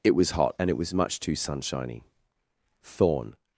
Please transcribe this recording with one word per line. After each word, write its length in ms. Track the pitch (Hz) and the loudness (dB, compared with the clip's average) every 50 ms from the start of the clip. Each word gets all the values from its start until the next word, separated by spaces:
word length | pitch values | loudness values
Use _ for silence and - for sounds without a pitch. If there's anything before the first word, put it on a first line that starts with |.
| - | 4
It 120 | 107 67 | 4 4
was 160 | 82 90 - | 4 2 2
hot 240 | - 82 71 60 - - | 2 2 0 0 2 -2
and 120 | 90 90 | 0 0
it 60 | 71 | 0
was 180 | 62 85 - 90 | -2 -4 -2 0
much 240 | 92 87 - - - | 0 0 0 -2 -6
too 160 | - - 78 | -4 -4 -4
sunshiny 680 | - - - 73 67 65 - - 65 64 62 58 58 - _ _ _ _ _ _ _ _ _ _ _ _ _ _ _ | -4 -4 -6 -6 -6 -6 -6 -6 -6 -6 -8 -10 -14 -16 _ _ _ _ _ _ _ _ _ _ _ _ _ _ _
Thorn. 520 | _ - - - 98 85 78 67 57 55 58 _ _ _ _ | _ -20 0 2 2 2 2 0 -4 -10 -16 _ _ _ _